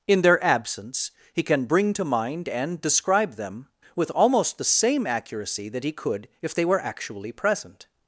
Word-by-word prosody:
In 195 -2 +4
their 175 -1 +7
absence, 115 +2 -1 0.2
he 170 - -1
can 145 -6 +1
bring 195 - +2
to 200 -2 -3
mind 135 +6 -3
and 150 +7 -4
describe 190 - +3
them, 110 +4 -10 0.3
with 165 -2 -1
almost 225 -1 +3
the - - -6
same 250 +2 +4
accuracy 105 -3 -5
that 125 +3 -7
he 150 +2 -3
could 105 -4 -6
if 160 -1 -6
they 170 - +1
were 190 +2 +2
actually 110 +1 -8
present. 205 - -3
155 Hz, 180 wpm, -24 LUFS, 115-190 Hz, 0.3 s, their